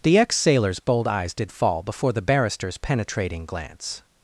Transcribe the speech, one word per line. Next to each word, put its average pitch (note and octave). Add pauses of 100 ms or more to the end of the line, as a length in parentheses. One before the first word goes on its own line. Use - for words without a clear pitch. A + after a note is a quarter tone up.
The E3
ex A#3
sailor's A2+
bold A#2
eyes F#2+
did G#2+
fall F2
before A#2+
the A2
barrister's G#2+
penetrating F#2+
glance. - (220)